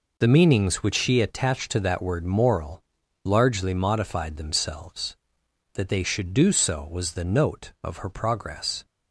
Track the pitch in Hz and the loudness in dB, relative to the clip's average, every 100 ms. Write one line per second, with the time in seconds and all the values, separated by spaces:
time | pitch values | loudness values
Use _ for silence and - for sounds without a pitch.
0 | _ _ 120 143 175 117 95 - 104 - | _ _ 6 8 8 6 4 0 -2 -2
1 | - 123 101 - 131 131 - 113 95 90 | 0 2 0 -2 -2 -2 -2 -2 0 -2
2 | 92 87 85 101 123 95 82 82 _ _ | -2 -4 0 2 2 2 -4 -14 _ _
3 | _ _ 98 104 131 104 92 92 95 110 | _ _ 0 4 4 2 -2 0 0 -2
4 | 98 87 82 76 78 73 - 80 - - | -2 -6 -6 -8 -4 -4 -4 -10 -14 -10
5 | - - _ _ _ _ _ - 95 98 | -12 -12 _ _ _ _ _ -8 -2 -2
6 | 87 - 90 101 190 - - 78 76 87 | -2 -4 -2 2 4 2 0 -4 -8 -8
7 | 87 - 87 113 139 - - _ - 90 | -6 -6 0 2 0 -2 -20 _ -10 -8
8 | 98 - 110 113 - 80 - - - _ | -12 -4 -4 -4 -6 -8 -8 -8 -12 _
9 | _ | _